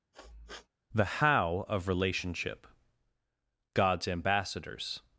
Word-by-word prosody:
The -, -, +1 dB
"How" 100 Hz, -, +4 dB
of 100 Hz, -4 st, -2 dB
Relationship 90 Hz, -2 st, -2 dB, 1.1 s
God's 95 Hz, -2 st, +3 dB
Ambassadors. 95 Hz, +2 st, -2 dB
95 Hz, 70 wpm, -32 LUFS, 90-100 Hz, 1.1 s, How